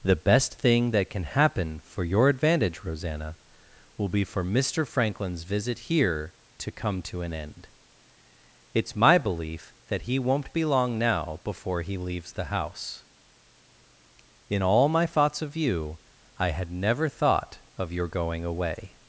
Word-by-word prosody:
The 95 Hz, 0 st, +5 dB
best 125 Hz, +11 st, +4 dB
thing 120 Hz, -2 st, +3 dB
that 100 Hz, -4 st, +2 dB
can 95 Hz, -4 st, -5 dB
happen 90 Hz, -, +1 dB
for -, -, -6 dB
your 105 Hz, +11 st, +5 dB
advantage, 145 Hz, -, +2 dB
Rosanna, 80 Hz, -1 st, -6 dB, 0.6 s
will 100 Hz, -, -1 dB
be 100 Hz, +2 st, +1 dB
for 90 Hz, -, -4 dB
Mister 130 Hz, -, +1 dB
Franklin's 100 Hz, -8 st, -2 dB
visit 110 Hz, +5 st, -4 dB
here 85 Hz, -, +2 dB, 0.2 s
to -, -, -6 dB
come 100 Hz, -4 st, -4 dB
to 90 Hz, -, -7 dB
an 85 Hz, -1 st, -5 dB
end. 75 Hz, -1 st, -11 dB, 1.0 s
It's 115 Hz, +1 st, -1 dB
my 150 Hz, +12 st, +9 dB
belief 80 Hz, -, -5 dB
that -, -, -2 dB
he 125 Hz, +3 st, -1 dB
won't 135 Hz, +2 st, -1 dB
be 165 Hz, -1 st, +1 dB
long 125 Hz, -6 st, +2 dB
now 110 Hz, -9 st, 0 dB
before 95 Hz, -4 st, -4 dB
he 95 Hz, +3 st, -5 dB
leaves 90 Hz, -1 st, -6 dB
the -, -, -5 dB
house." -, -, -5 dB, 1.5 s
"In 100 Hz, -1 st, 0 dB
all 110 Hz, +9 st, +6 dB
my 165 Hz, +2 st, +3 dB
thoughts 150 Hz, -2 st, +2 dB
of 150 Hz, -1 st, -6 dB
you 85 Hz, -, -2 dB, 0.4 s
I 90 Hz, -2 st, +1 dB
had 85 Hz, +1 st, -6 dB
never 115 Hz, -, +1 dB
thought -, -, +1 dB, 0.2 s
of 90 Hz, -3 st, -5 dB
your 90 Hz, 0 st, -2 dB
going 85 Hz, -1 st, -3 dB
away. 85 Hz, -1 st, -4 dB
100 Hz, 155 wpm, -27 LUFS, 85-125 Hz, 1.5 s, my